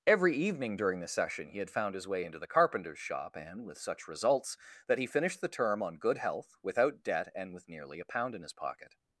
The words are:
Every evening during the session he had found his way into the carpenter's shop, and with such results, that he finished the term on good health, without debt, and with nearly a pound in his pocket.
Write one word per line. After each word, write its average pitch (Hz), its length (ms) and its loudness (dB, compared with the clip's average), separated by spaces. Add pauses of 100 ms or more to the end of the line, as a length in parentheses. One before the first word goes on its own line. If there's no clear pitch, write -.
Every 180 280 6
evening 135 420 0
during 92 220 2
the 85 80 -6
session 82 420 -2
he 98 100 -8
had 95 100 -4
found 107 240 -2
his 92 140 -8
way 95 160 0
into 82 160 -10
the 76 80 -10
carpenter's 101 500 4
shop, 76 400 -6
and 85 280 -12
with 73 120 -12
such - 300 -8
results, 110 500 2 (300)
that 120 100 4
he 131 80 -2
finished 160 360 0
the 180 60 -4
term 107 360 0
on 82 140 -4
good 113 200 2
health, 107 460 -4
without 120 400 2
debt, 90 320 0
and 95 180 -6
with 90 160 -14
nearly 76 300 -10
a 87 60 -8
pound 120 280 -4
in 98 80 -10
his 78 100 -14
pocket. - 440 -10 (240)